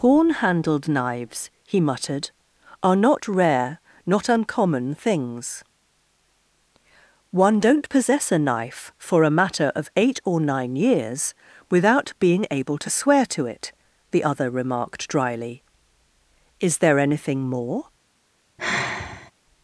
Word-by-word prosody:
"Horn 300 +7 +6
handled 160 - 0
knives," 125 -5 -3
he 200 - -1
muttered, 140 0 -2 0.5
"are 185 0 +4
not 235 +7 +3
rare 160 - +1 0.2
not 200 +6 0
uncommon 190 - 0
things." 130 - -4 1.7
"One 195 +3 +4
don't 270 +8 +3
possess 270 +1 +2
a 180 - +3
knife 120 -5 -3
for 170 -5 +2
a 155 - +4
matter 165 -3 +2
of 155 -1 -6
eight 235 +8 +2
or 175 -4 0
nine 135 -4 -2
years 145 - 0 0.3
without 215 +10 +3
being 185 +3 +3
able 145 +1 -3
to - - -8
swear 280 -2 +4
to - - -3
it," - - -10 0.4
the 175 - +2
other 145 -4 -1
remarked 125 -1 -5
dryly. 120 0 -3 1.0
"Is 175 -5 +1
there 150 -5 +5
anything 140 -2 -1
more?" 125 - -5
160 Hz, 120 wpm, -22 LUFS, 130-205 Hz, 1.7 s, Horn